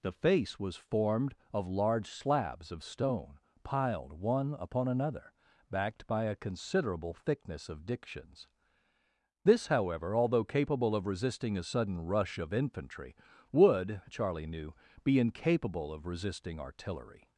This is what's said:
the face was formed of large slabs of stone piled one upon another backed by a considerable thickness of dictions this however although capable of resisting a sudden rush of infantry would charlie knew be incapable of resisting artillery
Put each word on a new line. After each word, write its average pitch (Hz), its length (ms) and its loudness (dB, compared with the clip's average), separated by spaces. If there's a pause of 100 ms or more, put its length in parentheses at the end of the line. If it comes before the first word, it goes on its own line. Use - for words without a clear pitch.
the 92 100 -2
face 160 480 2
was 95 160 -4
formed 110 600 0 (180)
of 101 140 -2
large 101 420 2
slabs 98 640 -2
of 82 120 -10
stone 78 580 -4 (260)
piled 107 480 -2
one 127 440 0
upon 127 300 -2
another 131 460 -2 (360)
backed 98 380 -4
by 110 160 0
a 107 140 -2
considerable 92 760 -2
thickness - 540 -4
of 78 180 -10
dictions - 600 -10 (960)
this 226 240 6
however 90 480 0
although 117 300 4
capable 135 500 0
of 98 120 0
resisting 104 500 -2
a 87 60 -2
sudden 101 360 -2
rush 92 400 0
of 82 140 -4
infantry 76 600 -4 (360)
would 107 580 6
charlie 82 380 -2
knew 78 260 -8 (300)
be 139 160 6
incapable 110 720 0
of 76 120 -10
resisting 87 560 -6
artillery 69 640 -10 (120)